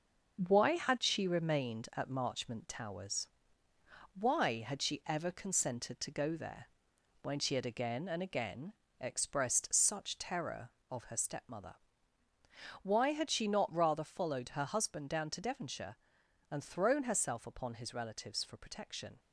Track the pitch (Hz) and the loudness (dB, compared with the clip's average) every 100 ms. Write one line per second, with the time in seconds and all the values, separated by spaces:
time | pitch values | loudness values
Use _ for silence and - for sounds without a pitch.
0 | _ _ _ - 180 196 247 339 - 254 | _ _ _ -4 8 8 8 4 4 4
1 | - - 190 175 165 151 123 113 113 - | 4 2 4 4 4 2 2 -4 -6 -4
2 | 135 131 123 - - 113 - - 110 95 | -2 0 0 -2 -6 -8 -8 -8 -6 -6
3 | 98 - - _ _ _ _ _ _ - | -4 -6 -6 _ _ _ _ _ _ -20
4 | - 190 226 311 175 113 113 139 - 147 | -18 0 2 4 2 2 -4 -2 -2 -2
5 | - 156 175 - 196 180 147 120 - - | -2 -2 -2 -4 0 0 2 -2 -6 -6
6 | - 151 147 165 - - - _ _ _ | -6 0 0 -2 -6 -10 -16 _ _ _
7 | _ _ 135 143 - 131 120 113 117 120 | _ _ -4 0 2 0 0 -2 -2 -2
8 | 185 170 185 131 110 113 170 - _ _ | -2 -4 -2 -2 -2 -6 -12 -14 _ _
9 | 127 - - 147 127 - - - - 202 | -6 -2 -2 0 2 2 2 4 4 2
10 | - - - 175 147 110 110 _ _ 127 | -6 -8 -4 -4 -4 -6 -10 _ _ -10
11 | - 113 - 151 - 113 92 - _ _ | -6 -4 -4 -4 -8 -12 -12 -18 _ _
12 | _ _ _ _ _ - - - 190 214 | _ _ _ _ _ -18 -16 -10 2 4
13 | 269 302 311 - 214 202 - 165 165 151 | 4 2 0 2 4 4 4 4 4 4
14 | 151 - 170 135 120 - 143 214 - 151 | -2 -2 -2 -2 -4 -4 0 0 -2 -4
15 | 139 160 156 - 226 277 151 - 95 - | -4 -2 -2 -4 -4 -4 -8 -6 -8 -10
16 | _ _ _ _ _ 147 - - 208 294 | _ _ _ _ _ -8 -6 2 4 4
17 | 247 202 - 117 120 - 123 117 120 123 | 2 0 0 -4 -6 -6 -6 -6 -6 -4
18 | 113 107 107 - - 110 - - - - | -6 -6 -6 -6 -6 -10 -12 -12 -10 -10
19 | - - _ | -10 -14 _